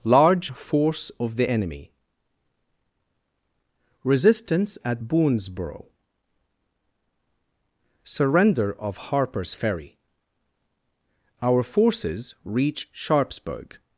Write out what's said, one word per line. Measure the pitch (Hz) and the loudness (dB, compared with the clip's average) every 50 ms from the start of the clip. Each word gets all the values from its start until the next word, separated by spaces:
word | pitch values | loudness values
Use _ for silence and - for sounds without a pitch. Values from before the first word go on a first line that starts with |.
| _ | _
Large | 110 120 139 151 170 185 180 - - | 4 6 6 6 6 4 2 -2 -8
Force | 127 - - - - 147 147 156 156 - - - - _ | -14 -16 -6 -2 0 2 2 0 0 -2 -8 -10 -8 _
of | 120 117 113 | -6 -6 -2
the | 113 123 - | -2 0 0
Enemy. | 123 113 98 85 73 71 69 _ _ _ _ _ _ _ _ _ _ _ _ _ _ _ _ _ _ _ _ _ _ _ _ _ _ _ _ _ _ _ _ _ _ _ _ _ _ _ _ _ _ _ _ | 0 0 -2 -2 -6 -10 -14 _ _ _ _ _ _ _ _ _ _ _ _ _ _ _ _ _ _ _ _ _ _ _ _ _ _ _ _ _ _ _ _ _ _ _ _ _ _ _ _ _ _ _ _
Resistance | 127 139 131 139 214 226 - - - 165 175 208 202 - - - | 0 0 6 6 4 4 4 0 -2 -2 0 0 -2 -4 -4 -4
at | 123 120 117 | -4 -4 -4
Boonesboro. | 117 113 160 165 160 147 127 110 95 95 92 92 87 76 73 - - _ _ _ _ _ _ _ _ _ _ _ _ _ _ _ _ _ _ _ _ _ _ _ _ _ _ _ _ _ _ _ _ _ _ _ _ _ _ _ _ _ _ _ | -4 -2 0 2 2 2 2 0 -2 -6 -6 -8 -8 -8 -8 -12 -18 _ _ _ _ _ _ _ _ _ _ _ _ _ _ _ _ _ _ _ _ _ _ _ _ _ _ _ _ _ _ _ _ _ _ _ _ _ _ _ _ _ _ _
Surrender | _ - - - 143 135 139 175 196 220 190 120 104 101 - | _ -4 -2 0 0 2 4 4 4 4 2 2 0 -2 -4
of | - 107 104 95 | -6 -8 -8 -8
Harper's | - - - 143 139 135 - - 101 90 - - | -8 -8 -4 -2 -2 -2 -2 -4 -6 -6 -6 -6
Ferry. | - - 110 95 82 73 69 _ _ _ _ _ _ _ _ _ _ _ _ _ _ _ _ _ _ _ _ _ _ _ _ _ _ _ _ _ _ | -4 -2 -2 -2 -4 -8 -14 _ _ _ _ _ _ _ _ _ _ _ _ _ _ _ _ _ _ _ _ _ _ _ _ _ _ _ _ _ _
Our | 123 123 127 123 | 0 2 2 2
Forces | 120 - - 202 220 233 214 - - 85 80 104 127 - - _ _ | 2 2 2 4 4 4 2 0 -4 -4 -6 -6 -8 -10 -12 _ _
reach | 90 104 123 139 147 151 - - _ | -4 -2 0 -2 -2 -2 -6 -14 _
Sharpsburg. | _ - - - 156 147 131 - - - _ - 65 - 67 - - - _ _ _ | _ -14 -2 0 0 0 0 -2 -6 -10 _ -8 -10 -10 -12 -18 -20 -20 _ _ _